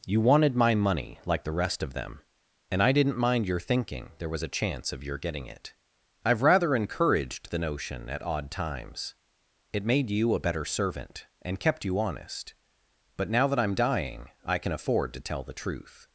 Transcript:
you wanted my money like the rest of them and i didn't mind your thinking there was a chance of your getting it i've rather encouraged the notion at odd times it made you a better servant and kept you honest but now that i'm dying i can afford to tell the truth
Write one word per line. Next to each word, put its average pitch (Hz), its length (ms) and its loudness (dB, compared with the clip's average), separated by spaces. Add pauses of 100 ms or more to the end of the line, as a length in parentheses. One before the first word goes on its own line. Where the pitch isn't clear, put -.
you 104 120 4
wanted 135 360 6
my 117 180 6
money 87 540 0
like 85 160 2
the 78 80 -4
rest 87 320 0
of 67 100 -6
them 55 280 -8 (500)
and 95 100 2
i 117 100 4
didn't 135 280 2
mind 120 280 2
your 90 120 0
thinking 110 580 -2
there 82 120 -6
was 80 120 -2
a 80 60 -2
chance 76 440 -4
of 67 120 -8
your 69 160 -4
getting 73 260 -6
it - 300 -16 (500)
i've 113 160 2
rather 160 340 4
encouraged 107 760 0
the 85 80 0
notion 73 500 -4
at 69 140 -6
odd 76 260 -4
times 69 640 -6 (580)
it 101 140 -4
made 123 240 2
you 110 240 2
a 90 60 2
better 82 260 0
servant - 600 -4 (160)
and 95 160 -4
kept - 260 -2
you 92 140 0
honest - 560 -6 (600)
but 98 140 -2
now 120 160 4
that 135 140 2
i'm 104 160 2
dying 76 560 -2 (120)
i 90 140 -2
can 87 140 -2
afford 80 420 0
to 65 60 -8
tell 67 240 -4
the 67 100 -12
truth - 600 -8